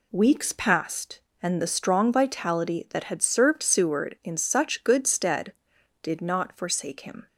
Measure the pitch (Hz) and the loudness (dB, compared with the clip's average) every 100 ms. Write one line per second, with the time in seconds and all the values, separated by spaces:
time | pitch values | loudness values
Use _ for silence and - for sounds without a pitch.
0 | _ 185 226 302 - - - 170 - - | _ 2 4 4 -2 -4 2 2 0 -10
1 | - - _ _ 175 180 170 - - 185 | -10 -16 _ _ -2 0 -2 -2 2 4
2 | 226 262 269 - 175 170 170 170 - 160 | 4 2 0 -2 -2 -2 -2 -4 -4 -8
3 | - 170 - - 269 311 - - 170 143 | -6 -4 -2 4 4 4 0 2 2 0
4 | - - - 165 - 247 302 - - 262 | -4 -8 -6 -4 0 0 0 -2 2 2
5 | 262 - 180 147 - _ _ _ _ _ | 2 0 0 -2 -4 _ _ _ _ _
6 | - 160 170 185 185 - 175 - 147 139 | -6 -4 -2 -2 -2 -8 -4 -4 -6 -12
7 | - - - | -16 -16 -20